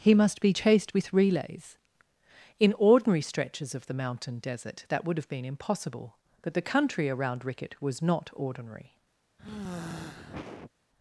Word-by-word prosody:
He 215 +1 +9
must 210 -3 +4
be 205 - +5
chased 215 +2 +4
with 195 -1 -1
relays. 190 -1 +1 0.8
In 210 -2 +6
ordinary 215 - +6
stretches 145 -1 -5
of 130 - -10
the - - -7
mountain 125 -1 -6
desert 125 -1 -9
that 150 -3 -2
would 170 0 -3
have 155 - -5
been 135 -4 -8
impossible, 140 - -7 0.3
but 170 - -7
the 175 - 0
country 255 - +1
around 130 -2 -4
Rickett 130 +1 -9
was 140 -3 -4
not 165 -1 0
ordinary. 125 -5 -10
155 Hz, 140 wpm, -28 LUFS, 130-195 Hz, 0.8 s, He